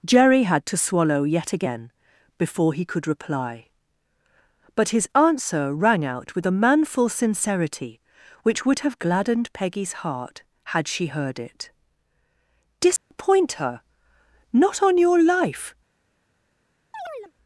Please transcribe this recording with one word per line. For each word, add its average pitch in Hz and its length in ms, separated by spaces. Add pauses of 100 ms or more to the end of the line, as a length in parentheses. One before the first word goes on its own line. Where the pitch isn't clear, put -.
Jerry 262 400
had 175 220
to - 120
swallow 156 460
yet 160 300
again 120 380 (480)
before 165 340
he 165 120
could 156 200
reply. 131 640 (1080)
But 220 140
his 220 240
answer 254 640
rang 190 280
out 127 300
with 180 120
a 185 120
manful 254 500
sincerity 185 920 (420)
which 220 240
would 277 140
have 285 180
gladdened 202 560
Peggy's 190 480
heart 127 400 (320)
had 165 140
she - 200
heard 139 300
it. - 320 (1080)
"Disappoint 359 760
her! 123 280 (680)
Not 349 300
on 381 160
your 349 240
life!" 330 540 (1700)